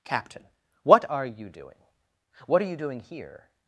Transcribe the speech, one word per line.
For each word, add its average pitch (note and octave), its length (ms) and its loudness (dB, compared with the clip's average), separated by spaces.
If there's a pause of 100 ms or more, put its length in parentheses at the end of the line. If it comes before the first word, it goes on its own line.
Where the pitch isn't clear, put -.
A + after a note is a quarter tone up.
Captain. - 440 -6 (340)
What G#3+ 300 8
are C#3 160 -4
you A2 220 -12
doing?" C#2+ 280 -18 (720)
"What F3 160 4
are G3 40 -4
you F3+ 80 -6
doing C#3 260 -8
here?" E2+ 500 -18 (180)